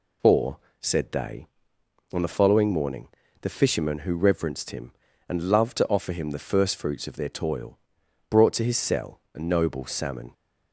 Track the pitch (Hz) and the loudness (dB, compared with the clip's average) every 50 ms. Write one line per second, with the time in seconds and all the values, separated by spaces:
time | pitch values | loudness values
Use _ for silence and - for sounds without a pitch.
0 | _ _ _ _ - 113 90 69 60 67 69 _ _ _ _ _ - - - 78 | _ _ _ _ 6 6 6 6 2 -4 -8 _ _ _ _ _ -8 -2 -2 -2
1 | 60 - - 69 60 53 55 - 80 _ _ _ _ _ _ _ _ _ _ _ | -2 -2 -6 -6 -6 -6 -10 -14 -16 _ _ _ _ _ _ _ _ _ _ _
2 | _ _ - 87 87 85 - - 101 98 104 107 107 107 95 80 73 69 65 58 | _ _ -4 -4 -4 -2 2 2 4 6 6 4 2 2 0 0 -2 -4 -6 -8
3 | 57 - _ _ _ _ _ _ - - - - 139 131 - - 78 76 76 76 | -12 -16 _ _ _ _ _ _ -8 -8 0 0 0 2 2 0 -2 -2 -4 -4
4 | 76 87 87 85 92 101 92 - - 78 71 - - - - 62 58 64 _ _ | -4 -4 -2 2 4 2 2 2 -2 -6 -6 -6 -10 -10 -10 -12 -12 -14 _ _
5 | _ _ _ _ _ - 90 85 82 92 101 110 113 120 - - - - 107 95 | _ _ _ _ _ -4 -2 -2 2 2 4 4 2 0 0 -2 0 0 0 -2
6 | - - 87 87 78 76 71 73 - - - 98 98 95 - - - 80 73 65 | -2 -4 -6 -4 -4 -6 -6 -8 -6 0 2 2 2 2 -2 -4 -4 -6 -6 -4
7 | - 76 64 - 76 69 - - 87 80 76 62 57 57 - _ _ _ _ _ | -8 -12 -8 -6 -6 -6 -6 -4 -4 -4 -4 -4 -8 -12 -16 _ _ _ _ _
8 | _ _ _ _ _ _ 113 110 113 - - - 113 120 117 - - - 87 65 | _ _ _ _ _ _ 6 6 6 6 4 0 -2 -2 -2 -4 -2 -2 -2 -2
9 | 52 50 - _ _ _ _ - 80 85 87 85 85 78 65 67 64 - - - | -4 -8 -16 _ _ _ _ -6 -2 0 2 2 2 0 0 -4 -8 -8 -8 -6
10 | 80 69 65 60 58 60 _ _ _ _ _ _ _ _ | -6 -6 -6 -8 -12 -14 _ _ _ _ _ _ _ _